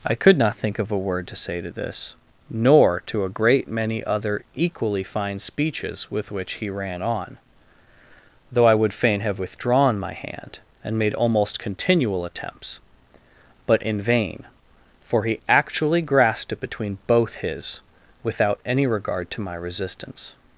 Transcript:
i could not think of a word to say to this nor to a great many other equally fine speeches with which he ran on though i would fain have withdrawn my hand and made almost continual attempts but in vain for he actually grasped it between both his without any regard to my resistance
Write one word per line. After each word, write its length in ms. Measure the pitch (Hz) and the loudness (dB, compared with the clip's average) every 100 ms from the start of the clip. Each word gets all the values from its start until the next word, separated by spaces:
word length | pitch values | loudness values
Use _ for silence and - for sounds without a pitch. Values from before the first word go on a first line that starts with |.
i 100 | - | -2
could 220 | 120 190 170 | 4 6 6
not 200 | 110 - | 2 0
think 220 | 110 98 | -4 -4
of 120 | 107 | -4
a 60 | 101 | -2
word 300 | 95 90 90 | -2 -4 -4
to 80 | |
say 260 | - - 87 | -6 -4 -6
to 80 | 87 | -8
this 460 | - 87 - - - _ _ _ | -8 -8 -8 -10 -14 _ _ _
nor 540 | 113 117 151 104 90 - | 0 6 8 8 4 -4
to 160 | 110 | -4
a 60 | 95 | -4
great 400 | 107 113 131 - | 0 2 2 0
many 340 | 113 110 110 | -4 -2 -4
other 380 | - 104 107 104 - | -2 -2 -2 -6 -8
equally 480 | - 170 - 113 101 | -4 -4 -2 -2 -2
fine 360 | 95 107 101 98 | -4 -4 -4 -4
speeches 680 | - - 156 - 82 85 - | -6 -4 -4 -4 -8 -8 -6
with 220 | 117 - | -6 -4
which 220 | 101 92 | -8 -8
he 160 | - 104 | -6 -6
ran 320 | 98 98 87 | -6 -6 -4
on 340 | 104 110 90 - _ _ _ _ _ - - - _ _ _ | -4 -4 -6 -16 _ _ _ _ _ -20 -20 -20 _ _ _
though 120 | 120 | 6
i 100 | 117 | 6
would 180 | 110 107 | 6 2
fain 260 | - 120 101 | 2 0 2
have 200 | 107 95 | -2 -4
withdrawn 580 | 92 - 123 127 139 104 | -6 -6 0 4 4 2
my 140 | 92 | -4
hand 480 | - - - - - _ _ | -8 -12 -12 -14 -18 _ _
and 120 | 113 110 | -4 0
made 180 | 107 | 0
almost 440 | - 117 110 101 - | 2 2 4 0 -2
continual 680 | 104 95 - 185 117 92 | -6 -2 2 4 2 0
attempts 540 | 87 - - - - - _ - _ - _ _ _ _ - | -4 -8 -12 -12 -14 -14 _ -20 _ -20 _ _ _ _ 2
but 160 | 113 | 2
in 180 | 110 104 | 2 -2
vain 440 | 101 120 92 - - _ _ _ _ _ | 2 0 0 -8 -16 _ _ _ _ _
for 200 | _ 117 | _ 0
he 160 | 110 113 - | 0 -4 2
actually 520 | 127 - - 151 170 | 2 2 -2 2 0
grasped 520 | 151 139 117 110 - | 2 4 4 2 -8
it 80 | - | -8
between 380 | - - 107 101 - | -8 -6 -6 -6 2
both 260 | 117 113 - | 4 4 -4
his 420 | 90 71 - - _ _ _ _ | -6 -6 -8 -10 _ _ _ _
without 380 | 117 - 104 104 | -8 0 0 0
any 220 | - 131 135 | -2 0 2
regard 440 | 107 98 92 87 | 0 -2 -6 -6
to 100 | - | -6
my 160 | 98 87 | -6 -6
resistance 800 | 87 107 92 - - - - - _ | -6 -4 -4 -6 -10 -12 -14 -18 _